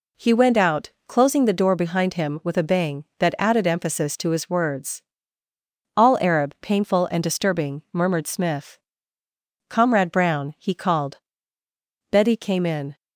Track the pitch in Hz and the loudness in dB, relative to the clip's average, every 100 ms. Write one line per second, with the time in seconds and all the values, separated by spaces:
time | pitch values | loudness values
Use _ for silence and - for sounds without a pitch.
0 | _ _ 233 233 254 233 180 151 - _ | _ _ 0 4 4 4 2 0 -6 _
1 | - - 269 285 240 185 190 175 170 185 | -4 2 2 4 0 2 0 2 0 0
2 | 185 180 147 151 175 175 156 185 160 143 | -2 -2 -4 -4 -4 -4 0 0 0 -6
3 | - _ 175 - 202 233 180 170 160 - | -14 _ -2 0 0 2 0 -2 -4 -4
4 | 147 - 165 165 - 180 160 135 - - | -4 -2 -2 -4 -2 -2 -2 -4 -10 -14
5 | _ _ _ _ _ _ _ _ _ - | _ _ _ _ _ _ _ _ _ 2
6 | 240 262 180 160 143 - - 202 208 185 | 4 4 2 0 -2 -6 -2 -2 0 0
7 | 175 170 170 - 202 175 143 143 _ 175 | 0 -2 -2 -2 -2 -2 -4 -8 _ -2
8 | 180 170 151 - 175 143 - - _ _ | 0 -2 -4 -4 -4 -4 -10 -20 _ _
9 | _ _ _ _ _ _ _ - 247 226 | _ _ _ _ _ _ _ 0 2 2
10 | 180 185 180 151 143 - - 175 196 165 | 2 2 0 0 -6 -6 -6 -4 -2 -2
11 | 143 - _ _ _ _ _ _ _ _ | -2 -10 _ _ _ _ _ _ _ _
12 | _ 202 214 220 - 185 175 151 143 143 | _ 2 2 0 -2 -2 -2 -4 -8 -14
13 | _ | _